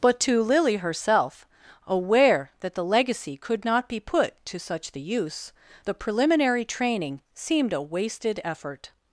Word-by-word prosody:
But 245 0 +5
to 240 -3 +4
Lily 250 -1 +3
herself, 180 +4 0 0.4
aware 190 - +4
that 185 -1 -7
the 180 - -3
legacy 220 - +1
could 225 - -4
not 240 +2 +1
be 230 -3 -5
put 300 +7 0
to 180 - -8
such 165 -2 -7
the 140 - -10
use, 165 - -5 0.3
the 200 - -3
preliminary 250 +1 +2
training 205 - -3
seemed 300 -7 0
a - - -1
wasted 205 +8 -4
effort. 155 -4 -9
220 Hz, 150 wpm, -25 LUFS, 170-245 Hz, 0.4 s, But